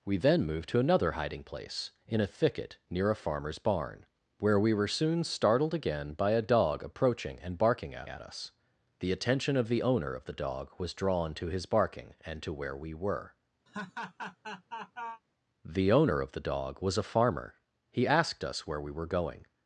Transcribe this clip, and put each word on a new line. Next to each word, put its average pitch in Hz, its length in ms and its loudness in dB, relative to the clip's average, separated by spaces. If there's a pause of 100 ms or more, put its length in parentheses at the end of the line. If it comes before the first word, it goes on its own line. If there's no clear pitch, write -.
We 98 140 0
then 131 300 4
moved 78 220 -4
to 120 100 2
another 135 320 4
hiding 73 320 -6
place - 480 -10 (160)
in 110 140 2
a 101 60 2
thicket - 500 -2 (120)
near 95 220 2
a 104 40 2
farmer's 73 440 -4
barn, 69 480 -2 (320)
where 101 200 4
we 110 140 4
were 104 140 2
soon 165 360 0
startled 139 520 2
again 73 380 -4
by 98 180 0
a 113 100 4
dog 98 420 4
approaching 117 560 -2
and 90 180 -8
barking 107 360 2
at 64 160 -12
at 65 160 -12
us. - 300 -14 (480)
The 92 120 0
attention 131 460 2
of 117 120 0
the 120 120 2
owner 85 320 2
of 64 120 -10
the - 140 -8
dog 69 380 -4
was 87 160 -4
drawn 87 420 0
to 90 120 -6
his 90 180 -4
barking 90 480 0 (120)
and 80 180 -8
to 90 100 -4
where 69 240 -6
we 80 160 -8
were. 80 400 -4 (2250)
The 95 280 2
owner 120 280 4
of 67 140 -4
the - 80 -8
dog 69 400 -4
was 92 160 0
a 107 120 -2
farmer. 90 460 0 (340)
He 120 160 0
asked 147 380 2
us - 240 -6
where 73 140 -4
we 73 100 -8
were 80 160 -6
going. 85 400 -2 (180)